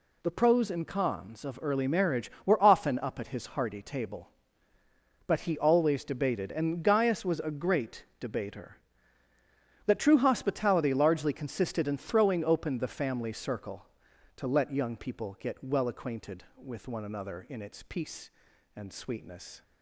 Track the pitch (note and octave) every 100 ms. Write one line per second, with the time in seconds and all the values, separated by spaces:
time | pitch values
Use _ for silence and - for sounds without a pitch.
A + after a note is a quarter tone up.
0 | _ _ F3 - A#3+ B3 G3+ E3+ D#3+ G3
1 | F3 F#2 F#2 A2+ C#3+ A#2+ D3+ C3+ C3 E3+
2 | F#3+ B2+ - - - G#3+ G#3 F3+ D3 B2+
3 | C3+ - A#2 B2 - - A#2 G2+ - C#3
4 | G#2+ F#2+ E2+ _ _ _ _ _ _ _
5 | _ _ - D#3+ - D#3 D3+ F3 D#3 C#3
6 | - B2+ C3+ A2 F#2+ D#3 D#3+ E3+ E3 G#3
7 | A#3 G#3+ F#3 D#3+ D#3 D3 E3+ F3 A2+ -
8 | - _ A#2+ A#2+ G2+ G2+ - - _ _
9 | _ _ _ _ _ _ _ _ - G3+
10 | D4 D4+ C4+ A#3+ - - G#3+ F#3 D3 C3
11 | D3+ E3 D3 C3+ D3 - F3+ - C#3+ C#3+
12 | - A3+ G#3 F3+ D#3+ D#3+ D#3+ B2+ B2 -
13 | C3+ B2+ A2+ G#2+ - A#2+ G#2 F#2+ - _
14 | _ _ _ - C3 C#3+ C3 C#3 A#2+ A2+
15 | - - G#2+ G2 B2 - C3 C#3 B2 -
16 | C3 A2+ - F#2 - - C3+ A2+ - A2+
17 | G#2 G#2 G2 F2 - B2+ G2+ - - F3+
18 | D3+ - - _ _ _ _ - G2+ -
19 | - A2+ - F2+ - - _ _